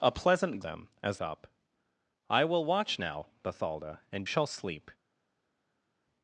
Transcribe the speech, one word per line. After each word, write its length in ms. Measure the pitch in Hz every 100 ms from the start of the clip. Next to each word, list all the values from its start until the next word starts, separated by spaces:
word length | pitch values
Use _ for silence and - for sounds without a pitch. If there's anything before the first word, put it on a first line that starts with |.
A 80 | 127
pleasant 520 | - 180 180 185 101
them, 300 | 85 80 82 _
as 160 | 101 101
up. 260 | 85 80 - _ _ _ _ _ _ _ _
"I 160 | 117
will 180 | 160 170
watch 340 | 156 190 214 -
now, 280 | 87 76 - _
Bathalda, 560 | 95 - 82 78 78 78 _
and 160 | 101 98
shall 220 | - 147
sleep." 420 | - 98 76 - - _ _ _ _ _ _ _ _ _ _ _ _